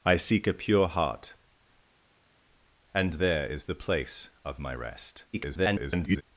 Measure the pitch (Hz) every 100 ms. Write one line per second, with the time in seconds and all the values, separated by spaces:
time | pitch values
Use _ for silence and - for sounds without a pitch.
0 | 90 90 - 110 104 - - 101 92 87
1 | 73 55 - - _ _ _ _ _ _
2 | _ _ _ _ _ _ _ _ _ 98
3 | 92 78 90 80 69 73 - 90 - 82
4 | 65 - - _ - 69 69 62 58 57
5 | - - - - 71 85 98 101 69 90
6 | 90 95 -